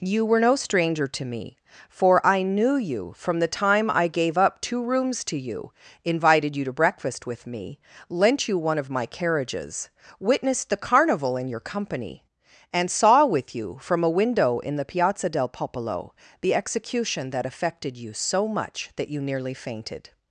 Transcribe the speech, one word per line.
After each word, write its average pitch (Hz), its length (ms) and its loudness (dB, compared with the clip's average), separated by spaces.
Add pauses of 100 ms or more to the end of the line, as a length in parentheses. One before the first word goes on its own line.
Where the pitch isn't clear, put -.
You 208 220 0
were 220 140 4
no 240 160 6
stranger 165 500 0
to 135 200 -8
me, 120 320 -8 (300)
for 185 380 4
I 190 160 4
knew 208 340 2
you 127 400 -4
from 170 240 -2
the 165 80 2
time 202 400 2
I 175 200 2
gave 165 280 0
up 185 240 2
two 240 240 -4
rooms 254 420 0
to 160 120 -4
you, 120 360 -8 (300)
invited 160 520 4
you 139 100 -2
to 127 80 -4
breakfast 156 540 0
with 120 180 -8
me, 120 340 -10 (300)
lent 202 380 2
you 202 100 0
one 156 220 0
of 135 100 -6
my 127 160 -2
carriages, 127 840 -4 (280)
witnessed 262 520 0
the 208 60 0
Carnival 196 600 2
in 127 100 -4
your 120 120 -6
company, 123 680 -8 (480)
and 175 160 0
saw 254 380 6
with 156 260 0
you 110 260 -6
from 170 240 0
a 165 60 4
window 180 480 2
in 143 180 -4
the 143 100 -4
Piazza 180 440 -2
del 147 200 0
Popolo 113 640 -6 (260)
the 185 140 2
execution 202 720 -4
that 127 160 -4
affected 135 500 -6
you 120 160 -12
so 190 360 -2
much 196 480 -6
that - 140 -4
you 147 120 -4
nearly 135 320 -4
fainted. 110 560 -10 (220)